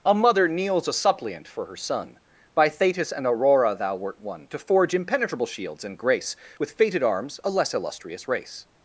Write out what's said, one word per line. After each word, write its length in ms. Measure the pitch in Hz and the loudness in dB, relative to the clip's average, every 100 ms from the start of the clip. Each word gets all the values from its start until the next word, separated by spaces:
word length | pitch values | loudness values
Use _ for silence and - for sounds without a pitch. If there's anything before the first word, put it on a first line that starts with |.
A 120 | 185 | 4
mother 320 | 208 233 196 175 | 4 4 4 2
kneels 400 | 165 196 185 156 | 0 0 0 0
a 60 | |
suppliant 540 | 127 202 180 113 82 78 | 0 0 0 -6 -10 -12
for 200 | - 95 | -10 -10
her 80 | |
son. 440 | 92 - 123 87 - _ _ _ | -10 -4 -4 -6 -16 _ _ _
By 140 | - 156 | 2 2
Thetis 420 | - 185 185 156 | 4 0 2 -4
and 160 | - 127 | -2 0
Aurora 480 | 117 135 139 117 | 2 6 6 4
thou 200 | 98 98 | 0 -4
wert 240 | 95 98 - | -4 -6 -8
won 280 | 104 85 135 | -12 -12 -12
To 100 | 147 | -12
forge 380 | - 190 175 | 2 2 4
impenetrable 520 | 180 180 262 233 135 117 | 0 -2 -2 -2 -4 -6
shields, 380 | - 90 76 | -6 -10 -8
and 140 | 104 90 | -12 -4
grace 380 | 120 113 - - - - | 0 0 -2 -12 -18 -8
With 120 | 143 | -8
fated 300 | - 220 175 | 0 0 2
arms 380 | 120 95 135 - | 0 0 -4 -6
a 60 | 196 | -2
less 240 | 190 143 | -2 -2
illustrious 540 | 117 82 - 90 87 - | -4 -6 -10 -12 -12 -6
race. 400 | 117 - - - _ | -6 -6 -20 -20 _